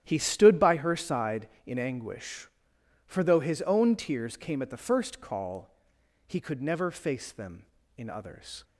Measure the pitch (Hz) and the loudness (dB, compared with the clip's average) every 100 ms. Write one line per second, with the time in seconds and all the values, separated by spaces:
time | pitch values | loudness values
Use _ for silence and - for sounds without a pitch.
0 | - 160 - - 208 170 185 165 165 170 | -2 -2 -2 8 8 10 4 4 0 -4
1 | - 131 110 110 104 _ - 123 123 127 | -2 -2 -2 -4 -8 _ -8 -4 -4 -6
2 | 110 - - - - _ _ _ _ _ | -8 -10 -12 -14 -18 _ _ _ _ _
3 | _ 185 170 170 147 156 - 208 233 226 | _ -2 4 4 2 -2 2 4 4 2
4 | - 131 117 - - 143 131 113 - 254 | -2 -4 -4 -8 -6 -4 -6 -8 0 0
5 | - - - 101 92 92 - _ _ _ | 0 -10 -8 -6 -6 -10 -14 _ _ _
6 | _ _ _ 180 - 139 143 165 180 - | _ _ _ -8 -6 -6 -4 -2 -4 -4
7 | 151 131 - - 95 87 - _ _ - | -4 -4 -8 -12 -14 -14 -20 _ _ -14
8 | 113 101 101 - - - _ | -12 -10 -12 -18 -16 -18 _